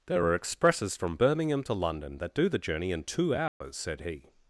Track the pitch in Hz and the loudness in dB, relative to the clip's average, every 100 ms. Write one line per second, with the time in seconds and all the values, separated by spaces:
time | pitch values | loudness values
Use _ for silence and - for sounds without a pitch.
0 | - 90 120 87 - - 170 - 101 - | 0 2 4 2 -2 4 4 4 -4 -2
1 | 90 82 127 156 156 139 135 104 85 78 | -4 4 4 4 0 -2 0 0 0 -2
2 | 71 69 87 - 185 110 - 80 92 85 | -6 -8 -4 0 2 0 -2 -2 0 -2
3 | - - 170 131 160 _ - - - 78 | -4 -2 0 0 -2 _ -12 -8 -6 -6
4 | 85 76 - _ | -6 -8 -14 _